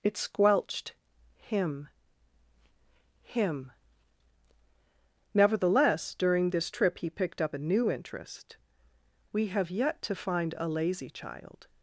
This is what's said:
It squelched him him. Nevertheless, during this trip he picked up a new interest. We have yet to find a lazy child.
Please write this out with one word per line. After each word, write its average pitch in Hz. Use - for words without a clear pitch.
It 208
squelched -
him 151
him. 151
Nevertheless, 202
during 180
this 170
trip -
he 165
picked -
up 151
a 143
new 185
interest. -
We 214
have 180
yet 220
to 196
find 175
a 165
lazy 160
child. -